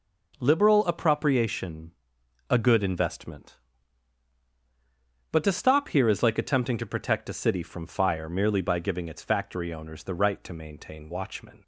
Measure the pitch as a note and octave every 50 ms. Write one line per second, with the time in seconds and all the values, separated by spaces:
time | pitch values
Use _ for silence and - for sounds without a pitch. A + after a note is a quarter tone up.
0 | _ _ _ _ _ _ _ _ B2+ B2+ D#3+ E3 G#3 G#3+ G#3+ G#3 G#3 F3+ D#3+ -
1 | - E3 D3 - - D3 C3+ B2 A#2 G#2+ - - - F2+ D#2+ D#2 D#2+ E2+ _ _
2 | _ _ _ _ _ _ _ _ _ _ B2+ A#2 G#2+ B2 A#2 A2 G2+ F#2+ F#2 E2+
3 | F2 D#2 - - - - D#2 C#2+ - - - _ _ _ _ _ _ _ _ _
4 | _ _ _ _ _ _ _ _ _ _ _ _ _ _ _ _ _ _ _ _
5 | _ _ _ _ _ _ - D#3+ D3+ G3+ F#3 - - B3+ C4+ C#4+ C#4 - - D3
6 | B2 A2+ G#2 - - A2+ G#2+ - A2 - C3 C3 A#2+ - A#2+ G#2 A#2 - - A2
7 | - - A2+ - - - G2 - - A#2+ G2 F2+ E2+ - - F2 E2 - - -
8 | F#2+ F#2 E2 D#2+ D#2+ D#2+ F2 F#2 G2+ G#2+ G#2 G2 E2+ F2+ F2 F2+ E2+ G2 F2 F2+
9 | F2 E2 D#2+ - - - A2 G2+ G2 _ - F#2 F2 E2+ E2 D#2+ D#2 D#2+ D#2+ D#2+
10 | - - F2+ F2 G2+ G#2 G2 - _ - F2 D#2+ D#2+ D#2 D2+ D2+ - - D#2 D#2
11 | D#2 D#2 E2+ F#2 F#2+ - - - - - - - _